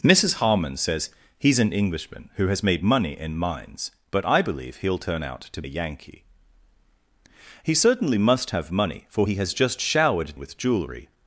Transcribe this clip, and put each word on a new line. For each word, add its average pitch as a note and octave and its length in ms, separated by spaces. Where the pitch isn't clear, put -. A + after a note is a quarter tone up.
Missus F#3 300
Harmon F#2 440
says - 340
he's C3+ 220
an G#2+ 120
Englishman F2+ 640
who F#2+ 120
has G2 160
made F2+ 200
money G2+ 360
in D#2+ 180
mines E2 540
but F#2+ 160
I C#3+ 160
believe C2+ 360
he'll F#2+ 200
turn E2 260
out C2 180
to - 80
a C#2 40
Yankee. D2+ 580
He D#3+ 100
certainly G#3+ 440
must A#2+ 320
have E2 200
money, F2+ 380
for G#2 220
he G#2 80
has F#2 180
just B2+ 260
showered F#2 600
With C#2 200
jewelry. C#2+ 500